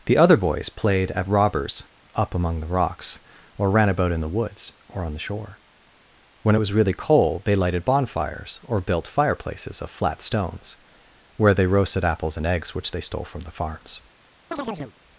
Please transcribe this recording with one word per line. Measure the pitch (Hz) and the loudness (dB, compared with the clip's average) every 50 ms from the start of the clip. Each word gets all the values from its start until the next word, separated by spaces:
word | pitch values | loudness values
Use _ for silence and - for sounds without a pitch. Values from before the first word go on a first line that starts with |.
| _ | _
The | - - | 2 6
other | 147 165 180 175 | 6 8 6 6
boys | 113 95 80 73 - - - | 6 4 0 -2 -2 -6 -8
played | - - - 107 98 95 95 87 | -8 -2 0 2 2 2 0 0
at | - 101 90 | -2 -4 -2
robbers | 95 101 101 101 104 - 76 69 - - - - - _ _ _ _ _ | 2 2 4 4 2 2 -2 -4 -4 -6 -8 -8 -10 _ _ _ _ _
up | - 104 - - | -4 -2 -2 0
among | 87 87 85 82 80 | -2 0 0 -2 -4
the | 78 | -4
rocks, | 82 90 92 87 82 90 - - - - - _ - - - - - _ | -2 0 0 0 0 -2 -6 -6 -6 -6 -8 _ -20 -20 -20 -20 -20 _
or | - 101 98 | -2 0 2
ran | 98 110 107 | 4 4 4
about | 101 90 90 90 87 | 4 2 2 0 0
in | 85 82 | 0 -2
the | 80 | -2
woods | 78 85 110 113 - - - - - _ _ _ - | -4 -4 -4 -4 -4 -8 -12 -12 -12 _ _ _ -12
or | - 101 87 | -8 -6 -6
on | 80 76 | -6 -6
the | 73 | -8
shore. | - - 101 107 107 - 95 _ _ _ _ _ _ _ _ _ _ _ _ _ _ _ _ _ | -8 -8 -8 -8 -10 -12 -16 _ _ _ _ _ _ _ _ _ _ _ _ _ _ _ _ _
When | _ 110 104 | _ 4 4
it | 113 | 4
was | 107 98 98 | 2 2 2
really | 110 107 95 90 | 2 4 2 2
cold | - - - 156 135 95 78 80 85 - | -2 0 2 4 4 4 2 0 -2 0
they | 107 101 | 0 2
lighted | 98 92 92 85 87 85 | 2 2 2 0 0 0
bonfires, | - 131 143 131 110 - 82 80 - 76 78 - - - - - | 2 2 2 0 -2 -2 -4 -4 -4 -6 -12 -12 -12 -14 -14 -6
or | - 120 98 | -4 -2 -2
built | 90 - 92 82 - - | 0 0 -2 -2 -2 -2
fireplaces | - - 147 135 95 - - - - - - - 90 - | 0 0 2 2 0 -2 -6 -10 -10 -8 -10 -10 -8 -10
of | 80 - | -10 -12
flat | - - 101 82 73 - | -6 -4 -4 -4 -2 -4
stones, | - - - 110 95 85 85 87 - - - _ _ _ _ _ _ _ _ _ _ _ _ | -4 -2 -2 -2 -2 -4 -8 -10 -12 -14 -14 _ _ _ _ _ _ _ _ _ _ _ _
where | - 110 104 98 | 4 4 6 6
they | 101 95 | 6 4
roasted | 90 98 101 98 - - 98 87 | 4 4 4 4 2 0 0 0
apples | 85 80 - - 80 - | 0 0 0 -4 -4 -4
and | 80 78 | -2 -2
eggs | 85 90 82 - - - | 0 0 -2 -4 -6 -8
which | 90 - - | -6 -6 -4
they | - 85 | -6 -4
stole | - - - 73 73 | -6 -6 -6 -6 -8
from | - - 78 | -10 -10 -12
the | 78 82 | -12 -12
farms. | - - 82 78 78 - - - - - - - _ _ _ _ _ _ _ _ 339 294 269 226 208 160 143 113 _ _ _ _ _ | -8 -6 -6 -6 -6 -12 -10 -12 -12 -12 -12 -20 _ _ _ _ _ _ _ _ -10 -8 -8 -8 -8 -8 -10 -12 _ _ _ _ _